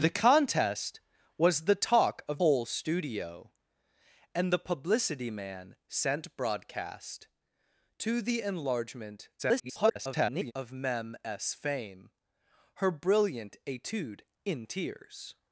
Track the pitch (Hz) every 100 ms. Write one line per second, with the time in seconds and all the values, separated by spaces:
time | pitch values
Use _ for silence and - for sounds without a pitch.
0 | 160 - 233 302 285 160 107 104 - -
1 | _ _ _ - 170 151 160 202 - 233
2 | 120 - - 147 170 131 117 - 156 170
3 | 151 104 85 87 98 _ _ _ _ _
4 | _ _ _ 170 185 175 - 160 147 233
5 | - 143 123 107 98 95 92 104 _ -
6 | 139 147 151 - 120 104 - 110 87 95
7 | - - - _ _ _ _ _ _ _
8 | 220 240 208 233 202 180 135 123 120 123
9 | 107 104 - _ 127 254 123 - 220 208
10 | 135 135 113 139 127 135 117 131 135 120
11 | 113 113 117 101 - - 147 139 107 95
12 | 101 _ _ _ _ _ _ - 190 151
13 | 175 214 208 123 104 - - 127 - 220
14 | 135 101 _ _ 208 143 110 190 151 -
15 | - - - - _